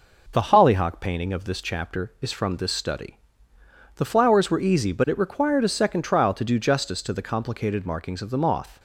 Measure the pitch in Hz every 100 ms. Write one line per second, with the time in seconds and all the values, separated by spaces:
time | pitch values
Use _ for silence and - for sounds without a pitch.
0 | _ _ - 117 - - 165 95 85 -
1 | 101 87 90 92 95 92 - 85 82 92
2 | 90 _ 131 - 98 90 90 - - 71
3 | - _ _ _ _ _ - - - -
4 | 139 220 247 208 185 165 190 175 101 90
5 | 127 165 185 - 294 294 220 - 208 175
6 | - 175 113 - 117 120 123 139 - 92
7 | - 98 - 113 117 117 107 101 92 80
8 | - 92 107 127 160 82 - -